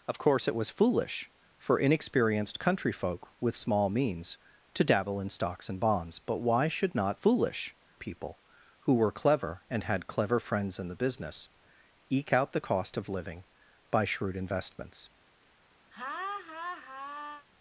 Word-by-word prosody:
Of - - -3
course 135 -5 +3
it - - +1
was 110 -1 +3
foolish 215 - +1 0.3
for - - +2
inexperienced 120 -8 +3
country 180 -8 +1
folk 90 -4 -5
with 120 -2 0
small 105 -1 +3
means 100 -7 +1 0.4
to - - +3
dabble 100 +1 +3
in 100 0 -5
stocks 90 -1 0
and 95 - -6
bonds, 90 -6 +2
but - - -4
why 120 +5 +3
should 180 +3 -1
not 100 -4 -1
foolish 230 +5 +1 0.2
people - - -11 0.4
who 140 -5 +3
were 110 -3 +3
clever 145 - +1
and - - -2
had - - -2
clever 115 +2 +1
friends 100 -4 -1
in 95 -2 -6
the 90 - -9
business 125 0 0 0.6
eke 135 +2 -1
out 130 +3 +4
the 160 - 0
cost 95 -1 -2
of 105 -3 -5
living 90 -2 -8 0.4
by - - +3
shrewd 95 -1 -2
investments? 95 0 -4
110 Hz, 145 wpm, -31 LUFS, 95-135 Hz, 0.6 s, out